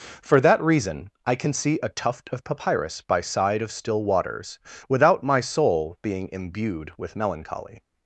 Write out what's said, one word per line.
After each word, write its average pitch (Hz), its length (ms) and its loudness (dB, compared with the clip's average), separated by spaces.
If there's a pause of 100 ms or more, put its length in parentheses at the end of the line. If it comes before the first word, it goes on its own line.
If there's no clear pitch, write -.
(200)
For 143 200 6
that 156 220 6
reason, 101 460 0 (180)
I 127 80 2
can 147 180 -2
see 151 300 0
a 113 60 -4
tuft - 440 -4
of 127 100 -8
papyrus 127 580 -2
by 90 200 0
side 101 400 0
of 110 100 -6
still 101 320 -2
waters 85 540 -2 (320)
without 139 340 4
my 131 180 2
soul 90 600 0
being 95 300 -4
imbued 90 680 -6
with - 180 -10
melancholy. 98 680 -6 (220)